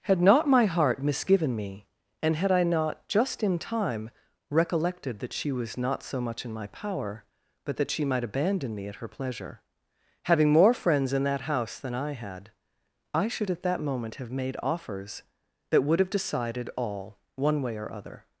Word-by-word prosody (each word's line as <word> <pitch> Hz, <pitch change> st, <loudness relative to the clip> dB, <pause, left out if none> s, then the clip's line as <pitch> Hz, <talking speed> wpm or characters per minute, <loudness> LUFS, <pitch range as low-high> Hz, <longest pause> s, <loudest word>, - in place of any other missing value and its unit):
Had 195 Hz, -3 st, +4 dB
not 220 Hz, -, +7 dB
my 255 Hz, -3 st, +7 dB
heart 155 Hz, -, +2 dB
misgiven 145 Hz, 0 st, +3 dB
me, 100 Hz, -1 st, -7 dB, 0.4 s
and 160 Hz, 0 st, +3 dB
had 190 Hz, +5 st, +1 dB
I 180 Hz, -1 st, +5 dB
not, 160 Hz, -3 st, 0 dB
just 230 Hz, +2 st, +1 dB
in 185 Hz, -4 st, +2 dB
time, 160 Hz, -, -3 dB, 0.4 s
recollected 165 Hz, -, 0 dB
that 125 Hz, -, -7 dB
she 145 Hz, -, -2 dB
was 125 Hz, -3 st, -4 dB
not 125 Hz, +2 st, -1 dB
so 130 Hz, -, -5 dB
much 115 Hz, -1 st, -4 dB
in 120 Hz, -, -7 dB
my 110 Hz, -1 st, -6 dB
power, 110 Hz, -, -6 dB, 0.4 s
but -, -, -4 dB
that -, -, 0 dB
she 155 Hz, -, 0 dB
might 130 Hz, -3 st, 0 dB
abandon 135 Hz, -, -1 dB
me 100 Hz, -1 st, -6 dB
at 100 Hz, -, -8 dB
her 115 Hz, -, -8 dB
pleasure, 130 Hz, -1 st, -7 dB, 0.6 s
having 155 Hz, -3 st, +5 dB
more 180 Hz, +10 st, +8 dB
friends 145 Hz, -, +1 dB
in 135 Hz, -, +2 dB
that 140 Hz, -1 st, 0 dB
house 125 Hz, -7 st, -2 dB
than 130 Hz, -3 st, -6 dB
I 145 Hz, +4 st, -3 dB
had, 100 Hz, -5 st, -10 dB, 0.6 s
I 165 Hz, +7 st, +2 dB
should 210 Hz, -4 st, -2 dB
at 180 Hz, -1 st, -4 dB
that 180 Hz, -1 st, 0 dB
moment 125 Hz, -6 st, -3 dB
have 125 Hz, -2 st, -9 dB
made 130 Hz, 0 st, -3 dB
offers, 105 Hz, -, -4 dB, 0.5 s
that -, -, +5 dB
would 160 Hz, +5 st, +2 dB
have 190 Hz, -1 st, +3 dB
decided 125 Hz, -, -2 dB
all, 105 Hz, -3 st, -5 dB, 0.2 s
one 150 Hz, +2 st, +1 dB
way 120 Hz, -4 st, -3 dB
or 105 Hz, -, -7 dB
other. -, -, -12 dB
140 Hz, 190 wpm, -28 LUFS, 120-175 Hz, 0.6 s, more